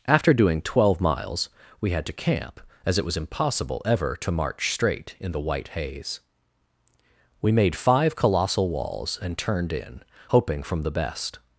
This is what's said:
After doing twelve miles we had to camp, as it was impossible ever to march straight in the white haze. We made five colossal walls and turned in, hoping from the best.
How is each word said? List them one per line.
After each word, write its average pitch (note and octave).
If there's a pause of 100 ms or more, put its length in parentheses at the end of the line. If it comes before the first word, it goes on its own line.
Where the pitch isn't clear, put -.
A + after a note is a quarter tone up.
After D3+
doing F2+
twelve G2+
miles B1+ (300)
we G2+
had E2
to -
camp, - (260)
as F#2+
it G2
was E2+
impossible D2
ever E2
to -
march D#2+
straight -
in F#2
the D#2+
white D2
haze. - (1200)
We A2
made G#2
five C#3
colossal F#2+
walls B1+
and F2
turned F2
in, A#1+ (260)
hoping A#2+
from D#2+
the D2+
best. - (180)